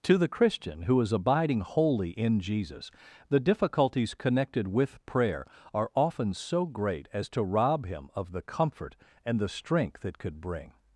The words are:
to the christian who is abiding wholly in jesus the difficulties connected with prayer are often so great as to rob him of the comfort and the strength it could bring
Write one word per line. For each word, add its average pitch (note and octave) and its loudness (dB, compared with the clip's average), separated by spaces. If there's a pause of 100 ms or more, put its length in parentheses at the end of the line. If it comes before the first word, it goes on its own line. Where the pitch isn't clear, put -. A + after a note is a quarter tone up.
to F#3 6
the F3 2
christian E2+ 0
who B2+ 4
is A2 2
abiding B2+ 2
wholly A#2 0
in A2 0
jesus F#2 -4 (380)
the C#3 4
difficulties C#3 0
connected B2+ 0
with A#2+ -2
prayer G2 0 (300)
are G#2+ -2
often C3 0
so F3 -2
great G#2 -4
as G2+ -4
to - -2
rob A2+ 2
him D#2 -8
of F#2 -6
the F2+ -6
comfort - -4 (300)
and A#2 0
the G2+ 0
strength - -2
it F2+ -8
could D#2+ -8
bring E2+ -8 (240)